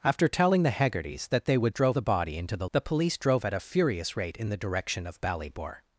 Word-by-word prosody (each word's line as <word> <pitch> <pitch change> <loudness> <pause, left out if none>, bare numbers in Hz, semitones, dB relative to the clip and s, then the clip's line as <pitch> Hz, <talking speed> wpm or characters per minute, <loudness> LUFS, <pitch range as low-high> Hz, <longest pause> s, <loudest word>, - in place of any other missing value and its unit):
After 150 +4 +4
telling 180 +3 +4
the 150 - +4
Hegartys 90 - -2
that 125 -2 +1
they 135 -3 +4
would 115 -1 +1
drove 130 0 +2
the 140 - -1
body 85 -7 0
into 90 +5 -5
the 95 -1 -5
the - - +3
police 160 +1 0
drove 130 -4 +2
at 100 - -2
a 95 - -2
furious 130 - 0
rate 90 -7 -5
in 115 -1 -5
the 105 - -3
direction 95 -3 -3
of 85 - -12
Ballybor. 85 -5 -6
110 Hz, 240 wpm, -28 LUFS, 90-140 Hz, -, After